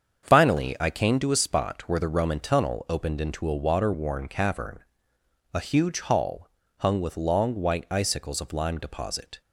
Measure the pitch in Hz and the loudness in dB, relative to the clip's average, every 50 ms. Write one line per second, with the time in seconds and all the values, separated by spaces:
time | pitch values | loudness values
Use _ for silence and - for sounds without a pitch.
0 | _ _ _ _ _ - 135 143 165 139 90 71 65 65 - - 82 82 - - | _ _ _ _ _ 6 8 8 8 6 4 2 0 -4 -4 -2 -2 -2 0 2
1 | 107 107 123 135 139 139 139 135 - - - 78 - - - - - - 87 82 | 2 2 2 2 0 0 0 0 0 2 0 0 0 -2 -8 -12 -4 -2 0 0
2 | 85 80 78 85 82 82 78 76 - - 139 143 104 65 60 55 - - 85 80 | 0 0 0 0 2 2 0 -2 0 0 2 2 2 0 -4 -6 -4 -4 -4 -2
3 | - 80 78 73 78 76 71 - 85 80 73 73 71 78 82 92 104 107 95 76 | -2 -2 -2 -2 -2 -4 -4 -4 -2 -2 -2 0 2 2 2 4 2 0 0 -2
4 | 78 76 71 67 69 - - - 98 101 85 - - 104 107 - _ _ _ _ | -2 -4 -4 -4 -6 -8 -4 -2 -2 -2 -2 -4 -8 -10 -12 -16 _ _ _ _
5 | _ _ _ _ _ _ _ _ _ _ - - - - - 147 170 180 160 - | _ _ _ _ _ _ _ _ _ _ -6 -6 -4 2 2 2 2 2 -2 -6
6 | - - 123 90 58 50 50 - - _ _ _ _ _ _ _ - 98 101 98 | -2 0 0 2 2 -2 -6 -10 -16 _ _ _ _ _ _ _ 0 2 2 2
7 | 87 80 - 85 82 82 85 98 110 123 120 104 87 87 85 85 - _ 92 101 | 0 -2 -4 -2 0 2 2 2 2 0 -2 -2 0 0 0 0 -2 _ -2 -2
8 | 101 - - 90 - - 73 - 82 - 78 78 78 82 82 80 - - - - | 0 0 -2 -4 -6 -8 -8 -8 -6 -6 -4 -2 -2 -2 -2 -4 -6 -10 -8 -8
9 | - 101 - - - _ - - _ _ | -8 -8 -8 -10 -12 _ -20 -20 _ _